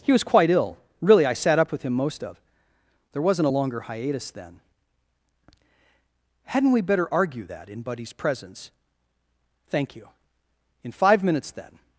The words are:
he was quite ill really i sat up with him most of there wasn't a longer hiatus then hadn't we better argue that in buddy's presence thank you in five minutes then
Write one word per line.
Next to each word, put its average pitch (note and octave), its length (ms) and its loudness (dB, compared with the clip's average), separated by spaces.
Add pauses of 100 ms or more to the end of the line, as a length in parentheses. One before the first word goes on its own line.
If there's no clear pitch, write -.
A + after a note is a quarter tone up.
he - 100 0
was B3 120 4
quite E3+ 260 4
ill B2+ 280 0 (220)
really F3 260 6
i B2+ 80 0
sat D#3 260 2
up D#3+ 120 2
with D3 120 -8
him B2+ 100 -4
most C3+ 300 -4
of F#2+ 180 -14 (720)
there C#3+ 80 -6
wasn't E3+ 260 0
a C#3 40 2
longer C3 320 -4
hiatus B2 500 -8
then F2 300 -18 (1800)
hadn't C4 280 0
we A#3 100 2
better F3+ 300 0
argue C#3+ 340 -2
that E2+ 240 -16
in A2+ 120 -12
buddy's A#2+ 320 -10
presence - 580 -6 (960)
thank C#3 280 -4
you G#2+ 140 -20 (760)
in A#2+ 80 -10
five G3 320 4
minutes E3 280 0
then - 280 -20 (200)